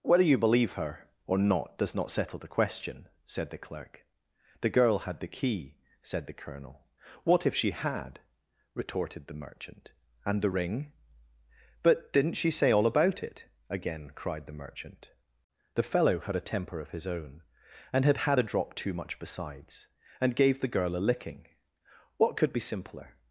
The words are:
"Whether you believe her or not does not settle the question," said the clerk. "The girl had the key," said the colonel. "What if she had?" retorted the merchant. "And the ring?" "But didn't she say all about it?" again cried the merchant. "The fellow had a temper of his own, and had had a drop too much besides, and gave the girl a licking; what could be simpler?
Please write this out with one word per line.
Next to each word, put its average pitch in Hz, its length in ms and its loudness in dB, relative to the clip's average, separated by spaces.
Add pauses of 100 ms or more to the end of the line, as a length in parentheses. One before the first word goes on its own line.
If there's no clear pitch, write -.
"Whether 180 220 4
you 147 140 6
believe 113 360 4
her 76 360 -8 (180)
or 95 100 2
not 98 400 0
does 101 180 -2
not 92 160 -2
settle 90 280 -2
the - 80 -12
question," - 600 -2 (180)
said - 260 -4
the 78 80 -12
clerk. - 440 -14 (580)
"The 113 80 0
girl 113 300 4
had 90 200 -6
the - 80 -6
key," 90 500 -4 (240)
said 80 240 -4
the 73 80 -12
colonel. 69 540 -14 (360)
"What 170 220 4
if 131 80 2
she - 160 0
had?" 90 500 -6 (540)
retorted 87 540 -6
the 76 80 -12
merchant. - 560 -16 (340)
"And 101 160 0
the 101 80 2
ring?" 95 460 -2 (880)
"But 165 300 4
didn't 143 220 2
she 170 160 0
say 139 200 4
all 107 160 6
about 156 380 2
it?" - 220 -14 (220)
again 80 420 -6
cried 78 360 -6
the 76 60 -12
merchant. - 580 -14 (640)
"The 117 80 2
fellow 117 380 2
had - 160 -6
a - 140 -6
temper 90 280 -4
of 76 120 -10
his 85 160 -6
own, 82 360 -6 (480)
and 135 140 2
had 143 140 4
had 139 200 2
a 127 60 4
drop 104 320 -2
too - 180 -4
much 85 260 -8
besides, 76 680 -6 (320)
and 127 160 2
gave 135 240 4
the 123 140 -4
girl 90 200 2
a 87 60 0
licking; 82 460 -2 (720)
what 208 180 4
could 143 160 2
be 120 80 0
simpler? - 560 -4 (140)